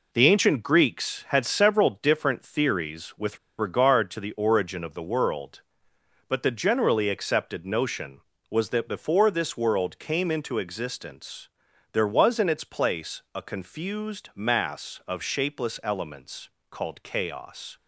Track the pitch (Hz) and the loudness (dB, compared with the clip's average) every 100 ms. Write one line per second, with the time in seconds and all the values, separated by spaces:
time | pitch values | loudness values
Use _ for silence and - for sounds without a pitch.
0 | _ 117 139 202 214 139 104 165 135 - | _ 6 6 6 4 2 4 4 4 0
1 | - - - 139 120 - 208 214 165 101 | -8 -8 -2 0 0 4 4 6 2 2
2 | 143 156 139 123 - - 147 95 78 80 | 2 2 0 -2 -6 0 2 0 -4 -8
3 | - - 104 - _ - 104 85 135 127 | -14 -6 -6 -6 _ -6 -2 4 4 4
4 | 101 - 101 - 107 110 90 90 82 80 | 2 -6 -8 -2 4 4 2 -6 -8 -8
5 | 85 123 110 76 69 - _ _ _ _ | -4 0 0 -2 -8 -18 _ _ _ _
6 | _ _ _ 131 135 113 180 254 190 110 | _ _ _ -2 -2 0 0 2 2 2
7 | 104 98 - 113 - 92 90 110 127 - | 2 -2 0 -2 -2 -10 -2 -2 -2 -6
8 | 73 67 _ _ _ 110 107 120 - 104 | -10 -14 _ _ _ -2 0 -4 -4 -6
9 | - 175 214 170 160 - 117 101 90 - | 0 4 4 2 -4 0 0 2 0 -6
10 | - 165 180 160 143 113 92 104 120 - | -4 -2 0 -2 -2 -4 -4 -6 -8 -8
11 | 76 67 - - - _ _ _ _ 110 | -12 -14 -16 -16 -18 _ _ _ _ 0
12 | 107 113 196 233 190 156 - - 123 85 | 2 4 4 4 0 0 -6 -2 0 0
13 | 80 - _ 95 - 98 92 - 185 214 | -6 -14 _ -14 -8 -10 -8 -10 -8 -6
14 | 214 196 - - 110 117 82 73 - - | -8 -10 -14 -6 -2 0 -2 -8 -14 -14
15 | - 92 - - 143 143 117 - 110 98 | -8 -6 -4 -4 -4 -2 -6 -4 -4 -4
16 | 80 69 65 - - _ _ - 85 78 | -6 -10 -16 -16 -18 _ _ -8 -8 -8
17 | - 110 87 69 60 - - - | -6 -4 -4 -8 -14 -16 -16 -16